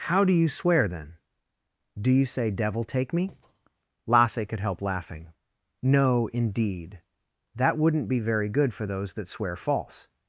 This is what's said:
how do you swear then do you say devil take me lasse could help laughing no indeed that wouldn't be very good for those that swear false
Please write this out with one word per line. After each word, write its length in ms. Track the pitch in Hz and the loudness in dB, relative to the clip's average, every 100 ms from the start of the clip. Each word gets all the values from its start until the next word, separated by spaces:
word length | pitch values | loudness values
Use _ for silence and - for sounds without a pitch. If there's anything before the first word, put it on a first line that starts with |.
how 200 | - 180 | 0 2
do 80 | 190 | 4
you 140 | 175 165 | 6 4
swear 400 | - 175 165 101 | 2 2 4 2
then 260 | 85 76 - _ _ _ _ _ _ _ - | -2 -10 -18 _ _ _ _ _ _ _ -4
do 100 | 110 | 2
you 140 | 131 | 2
say 240 | 131 - 113 | 2 0 -2
devil 340 | 98 107 107 | 0 -2 -2
take 300 | 117 131 131 | -2 -4 -2
me 160 | 170 190 - - - _ _ _ _ - | -2 -4 -8 -18 -18 _ _ _ _ 2
lasse 380 | 120 117 - 107 | 4 4 0 -4
could 100 | 104 | -4
help 220 | 104 90 | -4 -4
laughing 500 | 98 92 - 80 82 _ _ _ _ _ | -4 -4 -6 -14 -14 _ _ _ _ _
no 460 | 131 139 135 123 117 | 2 4 4 2 -2
indeed 680 | 120 117 104 107 92 82 92 _ _ _ _ _ | -2 -2 0 -2 -2 -10 -16 _ _ _ _ _
that 220 | 113 135 156 | 0 0 2
wouldn't 300 | 160 156 104 | 2 2 0
be 120 | 127 | -2
very 300 | 110 110 104 | 0 0 0
good 240 | 117 135 | 0 0
for 120 | - 101 | -2 -4
those 280 | 95 98 | -4 -4
that 140 | - 90 | -6 -8
swear 280 | - 98 87 | -6 -4 -4
false 520 | - 131 - - - _ | -4 -4 -4 -14 -16 _